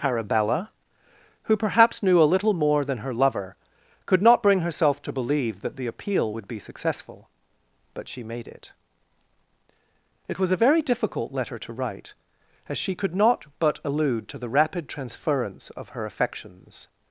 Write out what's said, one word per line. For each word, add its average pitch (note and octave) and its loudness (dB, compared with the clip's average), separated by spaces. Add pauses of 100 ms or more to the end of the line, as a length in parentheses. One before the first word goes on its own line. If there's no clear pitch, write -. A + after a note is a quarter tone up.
Arabella, A2+ 0 (720)
who A3 2
perhaps A3 2
knew F3+ 6
a D3+ 6
little G3 2
more D3 2
than B2+ -2
her B2 -6
lover, A2+ 0 (520)
could F3+ 2
not A#3 6
bring G3 4
herself D#3+ 0
to C#3 -6
believe B2 -2
that B2 -6
the B2+ -6
appeal B2 -2
would A2 -8
be A2+ -8
successful, - -8 (680)
but - -10
she B2 -10
made A#2 -8
it. - -16 (1600)
It F3 -6
was F#3 0
a F3+ 2
very C#4 4
difficult D#3 -2
letter C3 -4
to - -10
write, A2+ -8 (540)
as D3 -4
she F#3 -2
could F3 -4
not G#3+ 2 (120)
but D#3 2
allude C#3 0
to B2+ -12
the A#2+ -6
rapid D3+ 0
transference C3 -4
of B2 -12
her A2+ -6
affections. - -6 (220)